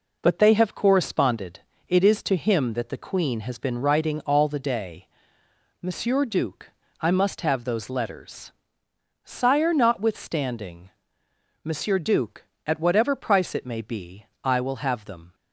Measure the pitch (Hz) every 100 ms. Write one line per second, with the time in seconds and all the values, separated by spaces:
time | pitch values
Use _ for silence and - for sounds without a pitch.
0 | _ _ 170 - 214 208 226 - 196 190
1 | - - 135 117 92 - _ _ _ 180
2 | 196 214 - 185 214 180 123 110 117 127
3 | - 190 156 113 104 120 135 120 143 151
4 | 156 151 - 143 151 143 135 120 92 85
5 | _ _ _ _ _ _ _ _ 175 -
6 | 233 262 262 190 113 - - _ _ _
7 | 165 185 196 - 160 135 120 117 107 127
8 | 110 76 71 - - _ _ _ _ _
9 | _ _ - - 247 294 320 320 233 233
10 | 220 - - 156 135 117 98 85 92 _
11 | _ _ _ _ _ _ 160 156 - 190
12 | 160 190 113 - _ _ - 156 170 190
13 | 240 277 - 196 180 139 131 113 107 110
14 | 87 98 _ _ 135 127 127 127 139 120
15 | 104 85 87 _ _